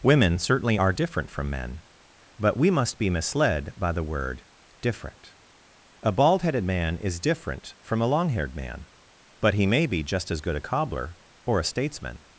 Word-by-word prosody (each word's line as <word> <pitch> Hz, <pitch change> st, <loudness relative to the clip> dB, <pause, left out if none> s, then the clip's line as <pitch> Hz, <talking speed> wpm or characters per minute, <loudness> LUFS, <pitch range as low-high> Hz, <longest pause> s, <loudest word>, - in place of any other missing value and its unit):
Women 115 Hz, -, +6 dB
certainly 115 Hz, +2 st, +2 dB
are 95 Hz, 0 st, +4 dB
different 165 Hz, -, -2 dB
from 70 Hz, 0 st, -5 dB
men, 65 Hz, -3 st, -7 dB, 0.6 s
but 105 Hz, -1 st, +2 dB
we 165 Hz, +10 st, +5 dB
must 135 Hz, -10 st, +1 dB
be 105 Hz, -5 st, +1 dB
misled 85 Hz, -3 st, +1 dB
by 85 Hz, -1 st, -1 dB
the 85 Hz, -1 st, -3 dB
word' 70 Hz, -5 st, -5 dB, 0.4 s
different.' -, -, -6 dB, 0.7 s
A 110 Hz, -, +2 dB
bald 160 Hz, -, +5 dB
headed 135 Hz, -, 0 dB
man 85 Hz, -2 st, -1 dB
is 90 Hz, -2 st, -4 dB
different -, -, -3 dB
from 115 Hz, -, -2 dB
a 115 Hz, -, +2 dB
long 155 Hz, +6 st, +2 dB
haired 75 Hz, -, -3 dB
man, 65 Hz, -4 st, -10 dB, 0.6 s
but 105 Hz, -2 st, +4 dB
he 100 Hz, -1 st, +3 dB
may 120 Hz, +12 st, +4 dB
be 85 Hz, -, -1 dB
just 90 Hz, +4 st, -3 dB
as 80 Hz, -, -2 dB
good 80 Hz, 0 st, -3 dB
a 75 Hz, -, -5 dB
cobbler, 75 Hz, +8 st, -3 dB, 0.3 s
or -, -, +2 dB
a -, -, -3 dB
statesman. -, -, -4 dB
95 Hz, 185 wpm, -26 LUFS, 80-120 Hz, 0.7 s, Women